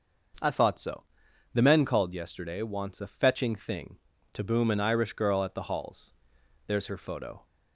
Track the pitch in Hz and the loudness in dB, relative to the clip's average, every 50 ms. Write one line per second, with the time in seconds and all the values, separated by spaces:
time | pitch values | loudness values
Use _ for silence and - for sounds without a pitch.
0 | _ _ _ _ _ _ - - - 151 - - 123 107 95 - - - - - | _ _ _ _ _ _ -10 -2 -2 -2 2 4 2 2 2 -2 -8 -8 -8 -8
1 | _ _ _ _ _ _ _ _ _ _ - 120 120 139 156 160 139 - 127 107 | _ _ _ _ _ _ _ _ _ _ 0 4 6 8 6 6 4 4 2 2
2 | 95 87 90 87 85 - - - 87 82 87 95 110 110 101 98 98 98 - - | 2 2 -2 -8 -8 -8 -8 -8 -6 -6 -4 -6 -6 -4 -4 -4 -6 -6 -8 -10
3 | 101 - - _ - 131 127 - 131 117 110 104 - - 104 85 71 - - _ | -12 -12 -2 _ 4 4 4 4 -2 -2 -2 -4 -6 -6 -6 -6 -8 -12 -18 _
4 | _ _ _ _ _ _ _ - 101 95 117 117 120 113 107 104 104 110 117 117 | _ _ _ _ _ _ _ -8 -2 0 2 2 4 4 2 2 2 2 2 0
5 | 113 101 - - 110 101 98 95 95 92 _ 95 95 - 95 80 - - - - | 0 -2 -2 0 2 2 2 2 0 -2 _ -8 -6 -4 -4 -4 -6 -8 -14 -16
6 | - - _ _ _ _ _ _ _ _ _ _ _ - 104 101 - - 101 92 | -18 -18 _ _ _ _ _ _ _ _ _ _ _ 0 0 0 0 -2 -8 -8
7 | - - 85 73 65 60 - - - _ _ _ _ _ _ | -8 -8 -8 -8 -8 -10 -12 -14 -18 _ _ _ _ _ _